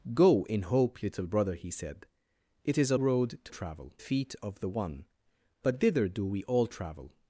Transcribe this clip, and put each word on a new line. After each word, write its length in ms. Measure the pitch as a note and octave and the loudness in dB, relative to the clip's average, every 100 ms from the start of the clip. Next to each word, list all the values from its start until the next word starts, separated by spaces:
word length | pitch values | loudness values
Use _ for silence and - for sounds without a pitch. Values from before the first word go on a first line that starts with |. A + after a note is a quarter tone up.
| A#2+ | -4
"Go 300 | A#2 F#3 A2+ | 6 6 6
in 180 | - G#2+ | 2 -2
hope, 400 | F#2 B2+ B2 - | 2 2 2 0
little 240 | G2+ - F2 | -6 -4 0
brother," 260 | G#2 G2 | 2 0
he 160 | F2 F2+ | -2 -8
said. 380 | - D#2+ - - _ _ _ _ _ | -8 -10 -10 -18 _ _ _ _ _
"It 160 | - C#3+ | -2 2
is 100 | C3+ | 2
a 80 | C3 | 4
road 400 | C3 B2+ B2 - | 4 2 0 -4
to 100 | - | -16
travel 460 | - F2+ D#2+ C2 - | -10 -10 -10 -14 -16
feet 360 | - C3+ C3 - | -2 -2 -2 -8
of 180 | G#2 G2 | -10 -6
the 100 | G2 | -4
One; 360 | A2 F#2 C#2 - _ _ _ _ _ | -4 -4 -6 -14 _ _ _ _ _
but 180 | C3+ B2+ | -2 2
thither 300 | A3+ D#3 G2 | 2 2 0
do 160 | F#2+ | -2
we 180 | G2 G2+ | -2 -4
all 200 | - B2 | 0 0
travel." 460 | A2+ - E2+ D#2+ D2 _ | 0 -4 -10 -10 -16 _